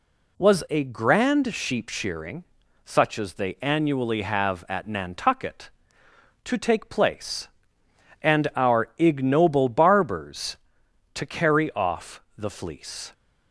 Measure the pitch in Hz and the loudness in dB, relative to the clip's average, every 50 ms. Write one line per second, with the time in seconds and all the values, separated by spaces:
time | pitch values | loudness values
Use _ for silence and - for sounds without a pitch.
0 | _ _ _ _ _ _ _ _ 180 202 202 160 - - 147 156 143 131 110 - | _ _ _ _ _ _ _ _ 6 6 6 4 0 -4 -2 -2 -2 -4 -6 -2
1 | 110 120 151 202 240 269 294 294 262 240 - - - - 131 117 - - - - | 4 4 4 4 4 2 2 0 0 -2 -4 -6 -6 -4 -4 -4 -4 -6 -10 -6
2 | - 98 82 80 80 87 127 170 175 _ _ _ _ _ _ _ _ - - 151 | -6 -6 -6 -6 -10 -10 -12 -14 -16 _ _ _ _ _ _ _ _ 0 2 2
3 | 123 - - 117 104 92 - - 101 95 - _ 127 139 147 156 151 147 143 131 | 2 2 -2 -8 -8 -8 -6 -6 -6 -6 -6 _ -4 -2 -2 0 0 0 0 -2
4 | 123 117 113 107 98 98 110 101 101 98 95 87 - - 95 92 - 107 107 101 | -2 -2 -2 -2 -2 -2 0 0 0 0 -2 -4 -6 -8 -8 -8 -6 -6 -8 -6
5 | 92 87 90 - - 262 262 - - 85 - - - - _ _ _ _ _ _ | -6 -8 -10 -2 0 0 0 0 -6 -12 -12 -12 -20 -20 _ _ _ _ _ _
6 | _ _ _ _ _ _ _ _ _ - 247 226 - - 226 208 - _ - - | _ _ _ _ _ _ _ _ _ -6 -6 -4 0 0 0 0 -2 _ 0 2
7 | 190 101 78 - - - - - - - _ _ _ _ _ _ _ _ _ _ | 2 2 0 -4 -12 -12 -10 -10 -12 -14 _ _ _ _ _ _ _ _ _ _
8 | _ _ - _ - 156 156 151 147 147 - 135 131 123 120 113 110 - _ - | _ _ -20 _ 2 2 2 2 0 -2 -2 2 2 4 4 2 0 -2 _ 2
9 | 165 165 151 139 131 131 135 151 175 170 143 139 131 127 110 - 160 180 202 202 | 2 2 2 2 0 2 4 4 4 4 4 2 0 2 4 4 6 6 6 4
10 | 180 120 98 80 73 73 71 - - - - _ _ _ _ _ _ _ _ _ | 2 0 -4 -8 -8 -12 -14 -12 -12 -12 -12 _ _ _ _ _ _ _ _ _
11 | _ _ _ - 151 - - - 170 156 151 151 156 139 - - 95 87 82 - | _ _ _ -10 -10 -8 -4 0 2 2 4 2 0 0 -2 -2 -2 -2 -2 -4
12 | - - - - _ _ _ - 104 104 - - 98 85 76 - - - - - | -10 -18 -20 -20 _ _ _ -8 -8 -8 -8 -8 -10 -10 -10 -10 -14 -16 -14 -14
13 | - - - _ _ _ _ _ _ _ | -14 -16 -18 _ _ _ _ _ _ _